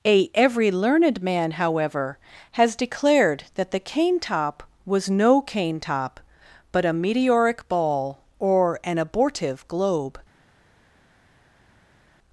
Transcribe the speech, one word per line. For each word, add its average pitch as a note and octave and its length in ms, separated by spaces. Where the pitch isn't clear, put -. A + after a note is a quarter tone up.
A G3+ 300
every A#3 380
learned A#3+ 500
man, F3 300
however, D#3 640
has A#3 220
declared B3 680
that F#3 160
the F#3+ 100
cane F4 400
top D#3 440
was F#3+ 280
no A#3 320
cane E3 360
top, C3+ 400
but F3+ 140
a E3 80
meteoric A#3 760
ball, D3 540
or F#3 440
an F3 140
abortive E3 680
globe. E3+ 520